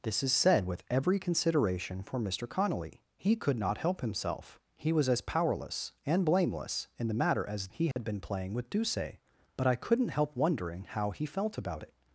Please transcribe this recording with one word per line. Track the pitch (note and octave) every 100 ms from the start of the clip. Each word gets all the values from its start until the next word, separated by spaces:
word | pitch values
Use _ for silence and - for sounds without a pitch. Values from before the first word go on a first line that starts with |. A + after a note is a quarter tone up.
This | A2+ -
is | C3+
said | - F3+ C#3+
with | F2+ F2+ -
every | C3 F3 G3
consideration | F#3 E3 E3 D#3+ G#2 F2+ - F#2
for | - B2+
Mister | G#2 - A#2+
Connolly. | - G3+ G#2+ D#2+ - _ _
He | G3
could | A3+ - B2
not | G2 G#2+
help | E3 F#3
himself. | A#2 F#2+ F2+ - - - _
He | _ D#3
was | D#3+ B2+
as | A#2+
powerless, | - D#3+ E3 F2+ C#2 - - _ -
and | F3+
blameless, | D#3+ F3+ D3+ E2 C2 - - -
in | A2+
the |
matter | A2 E3+ B2 -
as | G#2 F#2+
he | - E3
had | B2+
been | A2 G#2
playing | - G2 F#2
with | A#2 A#2+
Duse. | G#3 A3+ - D#2 - _ _ _
But | - B2+
I | A#2+
couldn't | - A#3 G#3+
help | D3 D3
wondering | A#2+ D#3+ C3 F2 F2 G2
how | A2 G#2
he | G2
felt | D3+ - G#3+ -
about | - D#2
it. | - _ _